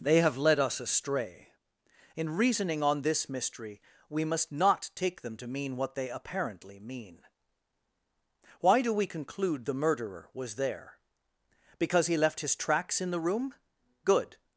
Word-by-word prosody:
"They 155 +4 +6
have 160 -5 +3
led 150 +2 +4
us 135 -4 +2
astray. - - -1 0.6
In 160 -1 -4
reasoning 205 -9 +2
on 145 -1 +2
this 155 -1 +2
mystery 115 -5 -5 0.3
we 155 +1 -1
must 165 0 +1
not 185 +7 +3
take 185 -1 -3
them 115 -2 -9
to 125 - -10
mean 135 0 -5
what 135 0 -3
they 130 -2 -4
apparently 100 - -7
mean. 110 -5 -12 1.4
Why 190 +8 +7
do 235 -4 0
we 210 -1 +1
conclude 160 - -4
the 140 - -2
murderer 135 -8 -2
was 125 -5 -6
there? 135 +4 -5 0.8
Because 170 0 +4
he 170 -1 +1
left 155 0 +2
his 145 - +3
tracks 155 +4 +1
in 185 -1 -3
the 175 - -1
room? 220 - -2 0.5
Good! - - +3
155 Hz, 155 wpm, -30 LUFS, 130-175 Hz, 1.4 s, Why